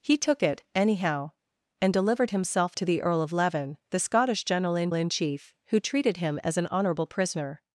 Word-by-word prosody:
He 295 0 +4
took 295 -1 +1
it, 145 - +1
anyhow, 180 -8 +1 0.5
and 190 0 +4
delivered 225 +5 +2
himself 185 -2 0
to 190 - -2
the 175 -2 +1
Earl 170 -1 +1
of 155 +1 -4
Leven, 155 -5 -1
the 185 - 0
Scottish 230 +3 +2
general 180 -1 0
in 175 0 0
in 165 0 0
chief, 145 -4 -3
who 220 - +3
treated 235 -2 0
him 155 -4 -2
as 165 +1 -2
an 175 0 +1
honourable 175 -4 0
prisoner. 165 -6 -3
180 Hz, 195 wpm, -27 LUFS, 165-195 Hz, 0.5 s, He